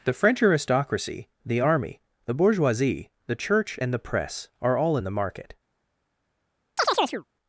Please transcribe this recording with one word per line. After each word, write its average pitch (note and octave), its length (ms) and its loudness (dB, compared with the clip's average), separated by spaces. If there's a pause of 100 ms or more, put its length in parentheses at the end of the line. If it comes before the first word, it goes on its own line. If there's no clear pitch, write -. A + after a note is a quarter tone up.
The C3 100 0
French A3+ 280 2
aristocracy, C#3 880 0 (160)
the A#2 140 0
army, C#3+ 420 0 (240)
the B2 80 -4
bourgeoisie, C3+ 800 2 (160)
the A#2+ 80 -2
church, - 460 -2
and B2 140 -2
the A#2 40 -2
press, - 500 -6 (120)
are B2+ 160 2
all D3+ 220 2
in G2+ 80 -2
the F#2+ 60 -4
market. G2+ 440 -6 (1900)